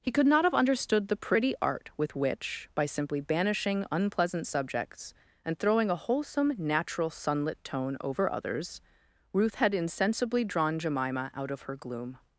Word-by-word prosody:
He 255 - -2
could 285 +3 +5
not 300 +4 +7
have 360 - +5
understood 235 -6 +3
the 210 - +1
pretty 250 +5 +2
art - - -1
with 150 0 -2
which, 140 -1 -2
by 150 -1 +1
simply 145 0 -3
banishing 195 +6 +1
unpleasant 175 -1 0
subjects, 140 -3 -4 0.3
and 165 -1 -3
throwing 215 0 +4
a - - +2
wholesome 285 - 0
natural 160 +1 0
sunlit 150 0 -2
tone 135 0 -4
over 140 +8 0
others, - - -5 0.5
Ruth 210 +3 +2
had 210 -5 +3
insensibly 220 +8 +1
drawn 160 -6 0
Jemima 130 -4 -2
out 135 0 -5
of 140 - -7
her 135 - -7
gloom. 125 -1 -9
170 Hz, 160 wpm, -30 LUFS, 145-215 Hz, 0.5 s, not